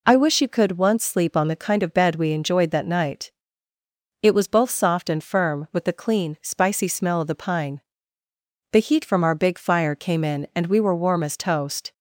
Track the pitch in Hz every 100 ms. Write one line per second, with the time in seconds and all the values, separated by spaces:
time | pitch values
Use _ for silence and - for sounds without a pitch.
0 | - 262 302 - 269 - 202 175 190 220
1 | - 190 165 165 156 160 - 208 175 180
2 | 180 160 156 156 156 180 165 160 - 175
3 | 151 147 - _ _ _ _ _ _ _
4 | _ _ 214 202 190 214 247 - 185 175
5 | - 156 - 190 170 147 156 175 180 175
6 | - 220 165 156 - - 190 202 185 -
7 | 180 170 156 151 - 175 143 143 _ _
8 | _ _ _ _ _ _ _ 220 - 302
9 | - 185 165 156 185 175 - 175 156 143
10 | - 165 156 143 147 175 170 214 208 175
11 | 180 175 147 - 190 156 143 - - _